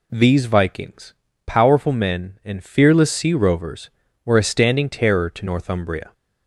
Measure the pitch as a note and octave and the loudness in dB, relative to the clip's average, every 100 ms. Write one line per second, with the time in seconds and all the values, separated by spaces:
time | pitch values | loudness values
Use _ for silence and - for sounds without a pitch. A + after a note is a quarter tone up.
0 | _ A2+ A#2+ C#3 A#2+ G#2+ F#2 - - _ | _ 0 2 2 2 2 2 -4 -16 _
1 | - _ _ _ - A#2 A#2+ C#3+ D3+ B2+ | -20 _ _ _ -4 2 4 4 0 -2
2 | F#2+ F2+ F#2 G2 A2 G2 - - C#3+ D#3+ | -2 -4 -8 -14 -12 -12 -6 2 4 4
3 | D#3 - D#3 E3 G2 E2+ E2+ - - _ | 0 -2 -4 0 0 0 -6 -14 -20 _
4 | _ _ - A2+ G2+ - A#2+ C3 C#3+ - | _ _ 0 0 0 0 0 0 -4 -2
5 | A2+ F#2+ E2+ - F#2+ F2 - F#2 E2+ D#2 | 0 0 -2 -8 -8 -8 -6 -8 -6 -10
6 | - _ _ _ | -12 _ _ _